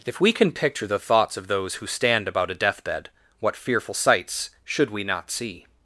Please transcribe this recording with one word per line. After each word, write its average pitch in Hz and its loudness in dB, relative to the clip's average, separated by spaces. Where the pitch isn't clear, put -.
If 120 -8
we 226 6
can 202 -2
picture - -2
the 101 0
thoughts 110 2
of 95 -10
those 98 -2
who 104 -10
stand 113 0
about 92 -2
a 92 -6
deathbed, 82 -2
what 107 0
fearful 113 -2
sights - 2
should 135 2
we 104 -6
not 95 -4
see? 107 -8